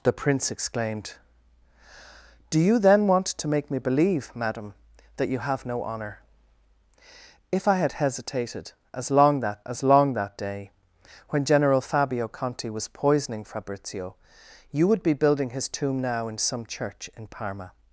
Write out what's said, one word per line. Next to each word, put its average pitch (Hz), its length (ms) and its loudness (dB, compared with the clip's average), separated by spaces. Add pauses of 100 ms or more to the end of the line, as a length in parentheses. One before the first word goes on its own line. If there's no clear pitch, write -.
The 123 100 4
prince - 360 -2
exclaimed:" 110 640 -6 (1400)
Do 156 100 2
you 208 200 4
then 202 260 6
want 185 220 4 (100)
to - 100 -6
make 147 220 -2
me 139 80 -2
believe, 135 560 0
madam, 110 400 -6 (440)
that 139 120 0
you 127 80 -2
have 131 260 -4
no 120 200 -6
honour? 107 400 -8 (1300)
If 185 160 0
I 190 100 4
had 165 140 0
hesitated 123 800 -4 (240)
as - 160 -6
long 143 300 6
that 104 260 -4
as 123 160 -6
long 139 300 6
that 101 220 -4
day, 101 360 -8 (560)
when 147 160 0
General 143 360 6
Fabio 131 460 0
Conti 120 440 -6
was 107 180 -6
poisoning 139 560 0
Fabrizio, 98 720 -10 (560)
you 160 160 2
would 208 160 0
be 156 100 2
building 143 360 2
his 131 180 -6
tomb 135 340 -2
now 117 240 -2
in 110 120 -8
some 117 280 -4
church - 500 -10
in 110 120 -14
Parma." 98 460 -10 (180)